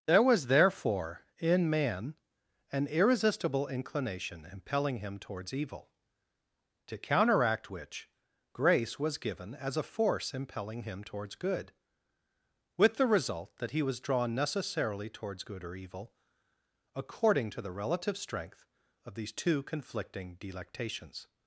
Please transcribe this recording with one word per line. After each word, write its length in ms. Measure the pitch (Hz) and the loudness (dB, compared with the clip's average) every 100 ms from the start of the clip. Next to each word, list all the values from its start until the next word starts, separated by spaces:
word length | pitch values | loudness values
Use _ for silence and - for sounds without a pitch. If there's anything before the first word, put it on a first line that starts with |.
| - | 8
There 160 | 180 | 6
was 240 | 254 220 123 | 8 4 6
therefore 760 | 135 190 - 123 98 82 85 _ _ | 8 8 4 0 0 -2 -8 _ _
in 320 | 165 180 170 | 2 4 4
man 460 | 156 135 95 120 - _ _ _ _ _ | 2 0 0 -6 -10 _ _ _ _ _
an 160 | 139 139 | -2 0
irresistible 800 | 156 214 240 220 - 160 135 139 | 4 4 4 2 2 0 0 0
inclination 800 | 131 131 147 123 92 - 87 | -4 -4 -2 -2 -4 -8 -10
impelling 520 | 78 98 - 143 143 120 | -12 -14 -2 0 0 -2
him 220 | 101 98 | -6 -8
towards 340 | - 92 92 | -8 -8 -6
evil, 380 | 135 143 - - _ _ _ _ _ _ _ _ _ - | -6 -6 -8 -14 _ _ _ _ _ _ _ _ _ -12
to 100 | 107 | -12
counteract 760 | - 147 233 190 117 110 - | 2 4 6 4 4 0 -4
which 400 | 90 - - - _ _ _ _ | -10 -8 -14 -14 _ _ _ _
Grace 440 | - 147 160 113 - | 0 4 4 2 -2
was 200 | 151 143 | -4 -2
given 360 | 113 90 95 | -6 -6 -10
as 220 | 131 139 139 | -6 -4 -4
a 80 | |
force 500 | - - 220 104 - | -4 0 0 0 -4
impelling 500 | 131 135 117 101 117 | -6 -6 -6 -6 -6
him 200 | 110 98 | -6 -8
towards 320 | 104 101 104 - | -8 -8 -10 -4
good, 380 | 185 160 95 _ _ _ _ _ _ _ _ _ _ - | -2 -2 -6 _ _ _ _ _ _ _ _ _ _ 4
with 180 | 214 226 | 4 6
the 100 | 254 | 4
result 520 | 208 127 87 95 - | 4 2 -4 -8 -8
that 140 | 117 | -4
he 100 | 151 | 0
was 180 | 139 123 | 0 -2
drawn 340 | - 131 120 | 0 0 2
necessarily 760 | 117 143 202 - - 120 101 107 | 0 0 -2 -4 -2 -2 -2 -8
towards 340 | - 104 95 | -8 -8 -8
good 220 | - 95 | -10 -10
or 100 | 87 | -8
evil 400 | 92 95 95 113 _ _ _ _ _ _ _ _ | -10 -10 -10 -12 _ _ _ _ _ _ _ _
according 560 | 139 - - 220 165 110 | -10 -10 2 4 4 0
to 120 | 110 | -6
the 100 | 98 | -8
relative 440 | 92 107 175 208 185 | -4 -2 0 -2 -6
strength 500 | - 98 82 - _ _ _ _ | -6 -6 -6 -14 _ _ _ _
of 120 | - 104 | -12 -8
these 160 | 107 | -8
two 320 | - 175 147 | -2 0 0
conflicting 720 | 139 156 - 113 92 101 90 87 | -2 -8 -6 -6 -6 -8 -10 -10
delectations. 920 | 98 92 87 - 117 - 73 - - _ | -10 -10 -10 -8 -6 -6 -12 -18 -18 _